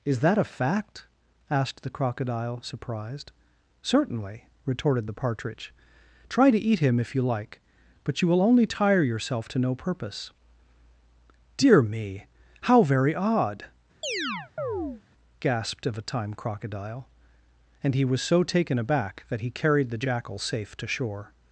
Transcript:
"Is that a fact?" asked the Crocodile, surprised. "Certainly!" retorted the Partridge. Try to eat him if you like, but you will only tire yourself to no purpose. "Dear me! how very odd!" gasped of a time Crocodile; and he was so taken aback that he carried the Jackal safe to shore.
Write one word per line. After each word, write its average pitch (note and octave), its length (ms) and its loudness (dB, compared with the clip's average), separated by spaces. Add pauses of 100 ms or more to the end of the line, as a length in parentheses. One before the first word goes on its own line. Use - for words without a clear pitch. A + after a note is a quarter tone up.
"Is C3+ 160 0
that E3+ 180 4
a F#3+ 60 2
fact?" - 640 -4 (440)
asked C#3 340 -2
the C3+ 60 -6
Crocodile, B2 720 -4
surprised. A#2 720 -10 (500)
"Certainly!" A2+ 640 -2 (200)
retorted B2+ 420 0
the G#2 80 -8
Partridge. - 600 -6 (560)
Try C4+ 220 6
to A3 80 4
eat A3 200 2
him B2 200 4
if A#2+ 160 -4
you C3 60 2
like, A#2 380 -4 (440)
but - 180 -4
you F#3 60 4
will F3 140 4
only A#3 240 6
tire G3+ 380 4
yourself A2+ 460 -2
to C3+ 100 -2
no B2+ 160 2
purpose. - 560 -8 (1300)
"Dear A#3+ 240 8
me! G#2 460 -6 (340)
how B3 220 6
very C#3 320 4
odd!" F3 500 -2 (1800)
gasped A#2+ 460 -4
of A2 120 -4
a A2 40 -10
time G#2+ 320 -6
Crocodile; G#2+ 720 -10 (760)
and C3+ 120 0
he C3+ 100 2
was B2+ 180 0
so F3 200 4
taken D#3 360 0
aback A#2 500 -2
that A2+ 120 -4
he B2 100 -4
carried D3 400 2
the A#2 80 -4
Jackal A#2+ 400 -4
safe - 380 -6
to A#2 100 -10
shore. G2+ 460 -6 (180)